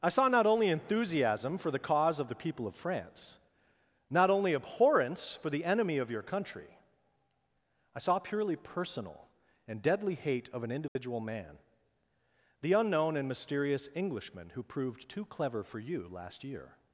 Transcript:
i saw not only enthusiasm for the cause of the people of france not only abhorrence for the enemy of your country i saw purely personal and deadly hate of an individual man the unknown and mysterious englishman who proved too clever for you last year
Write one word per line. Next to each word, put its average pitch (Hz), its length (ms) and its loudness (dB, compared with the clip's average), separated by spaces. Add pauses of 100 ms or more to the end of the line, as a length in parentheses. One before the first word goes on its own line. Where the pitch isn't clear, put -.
i 170 60 4
saw 262 180 6
not 240 200 6
only 220 220 6
enthusiasm 156 880 2
for 170 140 -2
the 131 80 0
cause 156 400 2
of 135 80 -2
the 120 80 -6
people 147 320 -6
of 95 80 -6
france - 640 -8 (680)
not 180 200 4
only 196 240 4
abhorrence 170 800 2
for - 140 -6
the 147 140 -2
enemy 180 340 2
of 123 140 -2
your 110 120 -4
country - 560 -8 (1120)
i 117 60 -8
saw 180 200 2
purely 208 380 -2
personal 107 720 -8 (400)
and 107 140 -8
deadly 190 320 2
hate 127 360 -2
of 120 140 -6
an 113 60 -6
individual 123 500 -4
man 107 380 -8 (1040)
the 147 120 2
unknown 165 420 4
and 139 100 0
mysterious 143 680 -2
englishman 110 560 -6
who 127 120 -10
proved 131 460 -6
too 208 160 -8
clever 120 380 -4
for - 160 -10
you 117 300 -6
last 87 360 -12
year 87 320 -12 (180)